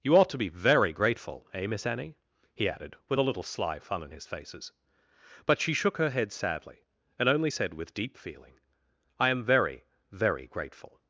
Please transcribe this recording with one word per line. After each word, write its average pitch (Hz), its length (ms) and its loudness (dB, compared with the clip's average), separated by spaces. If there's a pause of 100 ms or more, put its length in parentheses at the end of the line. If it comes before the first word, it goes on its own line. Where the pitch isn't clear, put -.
You 147 140 6
ought 190 140 8
to 139 60 -6
be 107 120 -2
very 92 440 4
grateful, 101 600 -2
eh, 95 140 -4
Miss 107 180 -6
Annie?" 127 300 -6 (380)
he 104 140 -2
added, 73 280 -6 (120)
with 135 120 0
a 139 40 4
little 127 200 0
sly 82 360 -4
fun 87 240 -6
in 76 100 -14
his 76 160 -16
faces. - 460 -12 (720)
But 147 160 2
she 160 120 0
shook 196 240 0
her 156 140 0
head 117 220 -2
sadly, - 520 -6 (340)
and 123 100 2
only 151 220 2
said 92 260 -4
with 80 200 -8
deep 117 240 -6
feeling, 67 420 -16 (580)
"I 127 120 2
am 127 140 -2
very, 104 400 2 (280)
very 92 340 0
grateful." - 640 -12